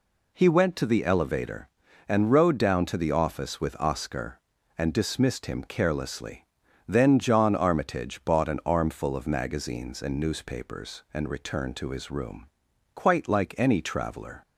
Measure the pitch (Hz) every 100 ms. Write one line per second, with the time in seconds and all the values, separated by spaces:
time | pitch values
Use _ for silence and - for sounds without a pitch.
0 | _ _ _ - 180 160 185 - 117 113
1 | 71 92 69 67 62 53 - _ _ -
2 | - 104 104 139 175 127 104 90 87 92
3 | 80 73 78 - 67 - 71 - 76 71
4 | - 65 57 - _ _ _ - 82 78
5 | 101 - 127 - - 62 67 - 90 71
6 | 65 - 55 55 _ _ _ _ - 107
7 | 135 135 - 110 107 101 92 80 67 67
8 | 62 - - 80 78 73 - 85 80 -
9 | 73 67 71 71 64 73 - 60 62 64
10 | 71 69 80 76 - 62 - 50 53 -
11 | _ 73 71 71 - 80 65 64 69 65
12 | - 69 58 52 - _ _ _ _ -
13 | - 180 - - - - 131 95 - -
14 | 55 - 53 - _